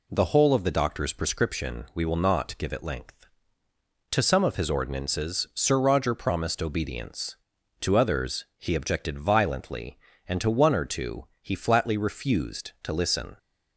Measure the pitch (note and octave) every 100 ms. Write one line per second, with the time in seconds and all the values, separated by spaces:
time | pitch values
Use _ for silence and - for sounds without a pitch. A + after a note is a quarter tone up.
0 | _ - F2+ D3 D3+ B2+ F2 D2+ D2 -
1 | C#2+ - D#2 - D#2+ - C2 A#1+ A#1+ -
2 | E2 E2 F#2 E2 - - C#2+ C2+ D#2 B1+
3 | - _ _ _ _ _ _ _ _ _
4 | _ - - F#3 F3+ - D2+ C#2+ B1+ C2+
5 | C#2 - D#2 F2+ - - - C3+ C3+ C#3
6 | B2 A2+ - E2+ E2 - E2 D#2 C#2+ A#1+
7 | A1+ - - - _ _ _ _ - G2+
8 | A#2 C#2+ B1+ - - _ - D#2+ E2+ F2
9 | E2 C#2+ D#2 G#2+ F#2+ C2 - B1+ A#1 -
10 | _ _ - F2+ A2 A2+ D#3 G#2+ C#2 -
11 | A#1+ A#1 - _ - G2 - A#2 A#2 G#2+
12 | G#2 - C#3 G2+ A#1+ - - _ - D#2+
13 | F2 C#2+ G1+ - _ _ _